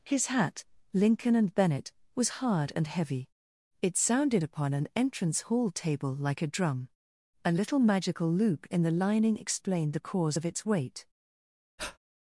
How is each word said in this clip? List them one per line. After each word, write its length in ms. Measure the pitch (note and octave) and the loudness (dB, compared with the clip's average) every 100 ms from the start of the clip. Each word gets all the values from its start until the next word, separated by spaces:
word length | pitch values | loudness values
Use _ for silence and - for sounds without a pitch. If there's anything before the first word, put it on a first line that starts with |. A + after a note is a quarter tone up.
His 240 | - C#4 - | -2 -2 0
hat 380 | B3+ D#3+ - - - _ | 0 0 -2 -20 -20 _
(Lincoln 420 | F#3+ G#3+ A3+ A#3+ | 2 4 4 4
and 180 | A#3 G3+ | 2 4
Bennett) 400 | - F#3+ C3+ - _ - | 4 2 2 -4 _ -12
was 260 | - A#3+ - | -4 -4 -2
hard 320 | B3+ F3 C#3+ | 0 0 0
and 120 | - D3+ | -2 -2
heavy. 420 | D#3+ D3+ C3 C3 _ _ _ _ _ | -2 -2 -4 -8 _ _ _ _ _
It 160 | F#3+ - | -2 0
sounded 460 | - B3 D4 A3+ | 2 2 2 2
upon 320 | D#3 - C#3+ | 0 -2 -2
an 140 | C#3 D3 | -2 -2
entrance 460 | - C4 - E3+ - | 0 -2 0 -2 -2
hall 300 | - A#3+ A#3 | -2 0 0
table 440 | - E3 C#3+ C#3 | -2 -4 -2 -2
like 260 | C3+ C#3+ C#3 | -2 -2 -2
a 60 | D3+ | -4
drum. 420 | - E3+ B2+ B2+ _ _ _ _ _ | -2 -2 -2 -8 _ _ _ _ _
A 60 | F3 | 0
little 280 | E3+ G#3+ C#4+ | 0 0 2
magical 520 | A3+ F#3+ F3 - E3 | 4 2 -2 -2 0
loop 340 | E3+ A3+ D3 - | 2 2 0 -2
in 140 | F3 | 0
the 100 | E3 | 2
lining 460 | E3 F#3+ A3 A3 G#3+ | 2 2 2 2 0
explained 560 | - - - F3+ D3+ | -4 -6 -2 -2 -2
the 120 | D3+ | -4
cause 320 | - F#3+ D#3+ | -4 -2 0
of 100 | D3+ | 0
its 200 | E3+ - | -4 -6
weight. 420 | G#3+ G3+ B2+ - - _ _ _ _ _ _ - - - _ _ | -2 -2 -2 -10 -20 _ _ _ _ _ _ -14 -14 -14 _ _